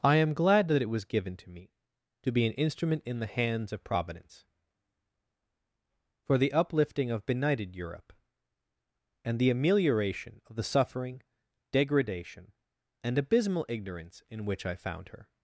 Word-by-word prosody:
I 140 +1 +7
am 155 0 +5
glad 195 +5 +5
that 150 -3 +3
it 120 - -2
was 110 -3 -3
given 95 -4 -3
to 95 - -21
me 90 +1 -18 0.5
to 130 - 0
be 120 -1 +3
an 110 - -4
instrument 155 +2 -1
in 120 0 -5
the 110 - -4
hands 115 0 -2
of - - -8
Providence - - -5 1.8
for 135 -2 +3
the 135 +1 +3
uplifting 150 -5 +1
of 110 -3 -4
benighted 130 -7 -1
Europe, 85 -1 -11 1.1
and 115 0 -2
the 125 +1 +5
amelioration 120 - +1
of 115 - -21
the 115 - -3
suffering, 125 -1 -1 0.5
degradation, 135 - 0 0.5
and 120 +3 -2
abysmal 185 - +2
ignorance 95 -6 -9
in 110 -2 -9
which 95 -2 -4
I 90 -1 -3
found - - -9
her. - - -20
125 Hz, 150 wpm, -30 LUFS, 105-145 Hz, 1.8 s, I